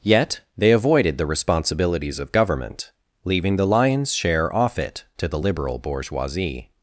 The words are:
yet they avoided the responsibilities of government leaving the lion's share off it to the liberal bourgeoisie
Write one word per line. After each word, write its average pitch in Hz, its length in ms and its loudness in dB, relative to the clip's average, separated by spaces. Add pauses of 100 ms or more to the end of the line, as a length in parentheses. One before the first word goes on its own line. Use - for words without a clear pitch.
yet 107 400 2 (160)
they 104 140 6
avoided 113 460 4
the 78 80 -2
responsibilities 78 920 -2
of 69 140 -8
government 76 600 -2 (320)
leaving 95 320 0
the 98 120 2
lion's 135 460 2
share 82 400 0
off 117 260 0
it - 260 -8 (120)
to 90 100 -4
the 78 120 -4
liberal 76 400 -2
bourgeoisie 69 920 -6 (140)